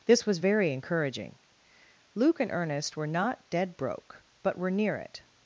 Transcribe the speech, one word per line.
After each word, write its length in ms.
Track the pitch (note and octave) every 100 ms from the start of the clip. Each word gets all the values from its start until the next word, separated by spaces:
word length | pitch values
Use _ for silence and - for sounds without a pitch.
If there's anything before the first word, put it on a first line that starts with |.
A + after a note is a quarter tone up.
This 200 | - A#3+
was 140 | - F3+
very 360 | F#3 G#3+ F3+
encouraging. 640 | C3+ - E3+ C#3+ A#2+ G2 - _ _ _ - - _ _
Luke 260 | G3+ C#4+ E4
and 100 | G#3+
Ernest 460 | F3 E3 C#3+ -
were 120 | - D3+
not 420 | E3+ G#3+ - _
dead 280 | E3 F#3 E3+
broke, 460 | B2+ - _ - _ _
but 140 | G3 F#3
were 140 | F#3
near 240 | F#3+ G#3+ B2+
it. 240 | - - - _